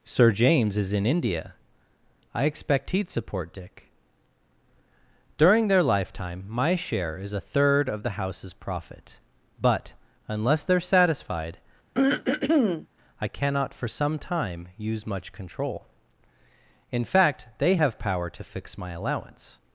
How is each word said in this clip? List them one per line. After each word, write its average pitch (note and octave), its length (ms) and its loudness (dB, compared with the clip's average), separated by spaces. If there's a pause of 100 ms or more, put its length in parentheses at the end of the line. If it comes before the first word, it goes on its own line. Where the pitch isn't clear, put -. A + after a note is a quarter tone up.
"Sir A#2 280 6
James A2 460 2
is G2 160 0
in G2+ 120 0
India; A#2 480 0 (800)
I A#2+ 120 0
expect - 440 -2
he'd F#3+ 180 -2
support F2+ 460 -6
Dick. - 340 -16 (1500)
During G#3+ 300 6
their F#3+ 160 4
lifetime G2 640 -2
my B2 260 0
share F2+ 460 -2
is G2 140 -6
a G#2 60 -2
third C#3+ 480 2
of G#2+ 140 -4
the A2 100 -4
house's F#2+ 400 -6
profit, - 680 -10 (420)
but, - 320 0 (340)
unless A2+ 360 0
they're F3+ 160 2
satisfied, C#3+ 800 0 (1600)
I - 60 -2
cannot C#3 480 -2
for - 140 -6
some D3+ 320 -2
time F2+ 560 -4
use G#2+ 320 -4
much G2 240 -6
control. G2 560 -8 (1040)
In A#2+ 120 0
fact, D#3+ 440 2 (100)
they F3+ 180 4
have D#3 240 2
power F2+ 320 -2
to - 140 -12
fix - 340 -10
my F2+ 120 -8
allowance." G2+ 680 -8 (160)